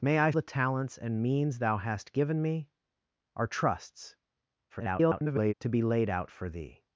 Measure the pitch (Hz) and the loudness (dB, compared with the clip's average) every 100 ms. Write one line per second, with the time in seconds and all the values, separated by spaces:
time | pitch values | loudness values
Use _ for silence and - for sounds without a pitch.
0 | 131 156 156 156 - 139 131 131 135 - | 2 4 4 2 -2 -2 0 0 -4 -6
1 | 117 110 120 139 147 120 113 107 110 104 | -4 0 0 2 0 0 0 0 -2 -4
2 | - 135 147 160 160 160 147 _ _ _ | -4 -2 0 0 0 -2 -8 _ _ _
3 | _ _ _ - 117 - 143 85 - - | _ _ _ -4 -4 0 0 0 -8 -20
4 | - - _ _ _ _ _ - 98 92 | -20 -20 _ _ _ _ _ -6 -2 2
5 | 165 - 151 135 107 104 123 117 113 117 | 2 2 0 2 2 0 0 0 2 2
6 | 107 90 85 - 92 85 71 - _ | 2 0 -4 -8 -8 -8 -12 -16 _